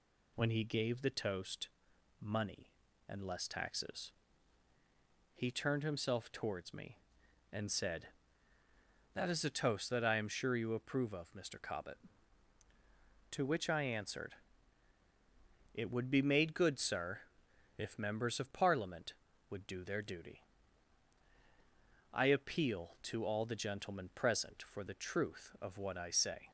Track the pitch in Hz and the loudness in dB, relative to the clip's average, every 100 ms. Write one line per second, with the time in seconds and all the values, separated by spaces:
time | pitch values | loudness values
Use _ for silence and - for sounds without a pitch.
0 | _ _ _ - 113 113 110 113 110 120 | _ _ _ 2 2 4 2 2 2 2
1 | 135 - 107 95 95 - - _ _ _ | 0 0 0 0 -4 -8 -10 _ _ _
2 | _ _ 104 110 104 - - _ _ _ | _ _ -2 0 0 -6 -18 _ _ _
3 | - 101 95 90 - - 85 - - - | -10 -6 -4 -4 -4 -4 -4 -4 -6 -10
4 | - _ _ _ _ _ _ _ _ _ | -14 _ _ _ _ _ _ _ _ _
5 | _ _ _ - 123 - 147 143 151 143 | _ _ _ -4 -4 0 0 2 0 -2
6 | - 120 - - 113 92 - 98 - - | 0 0 -2 -4 -2 -2 -8 -12 -12 -14
7 | - - - _ _ 104 104 - 98 85 | -20 -20 -20 _ _ -6 -2 0 -2 -4
8 | - - _ _ _ - _ - - - | -8 -20 _ _ _ -20 _ -20 -20 -20
9 | _ 196 185 165 151 - 131 101 - 123 | _ -2 0 2 0 4 4 2 0 2
10 | 117 110 107 - 131 120 113 113 - 131 | 4 4 0 0 2 2 2 0 0 -2
11 | 120 95 85 98 - - - 73 71 - | 0 -4 -10 -12 -10 -10 -6 -6 -6 -12
12 | - - _ - - - - - - - | -16 -20 _ -20 -20 -20 -20 -20 -20 -20
13 | - - - - 135 165 - 156 139 110 | -20 -20 -10 -2 0 2 2 2 2 0
14 | 98 - - - - - - _ - _ | -4 -6 -8 -12 -20 -20 -20 _ -20 _
15 | _ _ _ - - - - - 110 123 | _ _ _ -20 -20 -20 -10 -4 0 0
16 | 127 139 139 143 160 156 170 131 - 95 | 4 6 8 6 6 4 4 4 0 0
17 | 87 101 - - - - - - 101 - | -2 -6 -12 -20 -20 -20 -18 -8 -6 -2
18 | 104 107 120 - 127 - 185 151 95 85 | -2 0 0 -2 -6 4 4 6 0 -6
19 | - - _ _ _ 98 92 92 90 101 | -10 -14 _ _ _ -10 -6 -8 -4 -4
20 | 104 87 - - - - - _ _ - | -4 -8 -10 -16 -20 -20 -20 _ _ -20
21 | _ _ - - - - - - - - | _ _ -20 -20 -20 -20 -20 -20 -20 -20
22 | - - 135 143 - - 143 95 85 - | -8 4 6 6 4 0 2 0 -6 -12
23 | - 113 101 107 117 107 107 98 - 98 | -6 -2 0 0 0 -2 -2 -4 -4 -8
24 | 92 - 123 107 - - - - 92 - | -8 2 4 4 -2 -10 -12 -10 -8 -8
25 | - 175 113 - - - 101 95 98 90 | -2 0 0 -4 -18 -10 -8 -4 -4 -4
26 | 87 - 104 82 - | 0 2 0 -2 -10